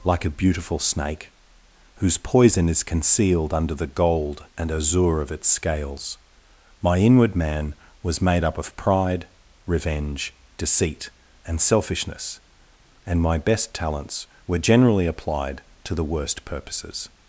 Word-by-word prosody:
Like 90 -1 0
a 85 - -1
beautiful 90 +2 -1
snake, 75 +2 -2 0.6
whose 90 -4 +2
poison 115 -9 +5
is 80 - +3
concealed 85 0 +3
under 80 0 -1
the - - -4
gold 80 -4 -1
and 80 -1 -5
azure 80 +1 +2
of 75 - -8
its - - -1
scales, 75 -3 0 0.6
my 90 0 +2
inward 115 +1 +6
man 75 -3 -3 0.3
was 85 -3 -2
made 90 -2 +2
up 80 - -1
of - - -8
pride, 95 -3 0 0.4
revenge, 75 -5 -4 0.2
deceit, - - +1 0.3
and 80 -1 -3
selfishness, - - +1 0.7
and 85 -1 -1
my 80 0 +1
best 110 +6 0
talents 75 -3 -5 0.2
were 90 -1 -1
generally 115 -1 +5
applied 75 -4 -5 0.2
to - - -6
the 85 - -2
worst 75 -2 -3
purposes. - - -7
85 Hz, 135 wpm, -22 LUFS, 75-90 Hz, 0.7 s, inward